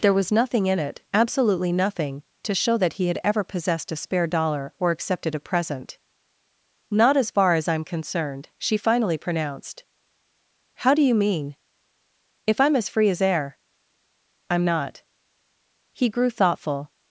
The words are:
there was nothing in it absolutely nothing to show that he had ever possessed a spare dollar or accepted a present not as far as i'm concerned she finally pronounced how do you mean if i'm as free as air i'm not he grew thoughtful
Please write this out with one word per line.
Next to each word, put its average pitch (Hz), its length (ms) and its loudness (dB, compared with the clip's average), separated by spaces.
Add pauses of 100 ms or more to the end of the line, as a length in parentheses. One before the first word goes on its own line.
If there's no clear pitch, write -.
there 202 120 4
was 190 180 0
nothing 214 340 2
in 190 140 0
it 143 240 -6 (100)
absolutely 208 580 2
nothing 175 520 -2 (180)
to 196 140 -4
show 233 240 0
that 175 140 2
he 180 140 -2
had 175 160 -2
ever 208 200 0
possessed 170 480 -4
a 165 40 -4
spare 175 300 -2
dollar 156 540 -2
or 180 100 2
accepted 170 460 -2
a 147 40 -4
present - 600 -4 (880)
not 226 260 4
as 262 140 2
far 190 240 2
as 160 140 0
i'm 160 160 -2
concerned 156 760 -6
she - 200 -2
finally 220 420 0
pronounced 156 640 -6 (920)
how 269 180 2
do 302 80 2
you 262 100 4
mean 185 420 0 (920)
if 220 120 0
i'm 294 160 4
as 233 140 -2
free 214 200 2
as 175 120 0
air 165 380 0 (920)
i'm 175 160 0
not 165 380 -2 (880)
he 247 180 0
grew 240 220 0
thoughtful 160 600 -2 (200)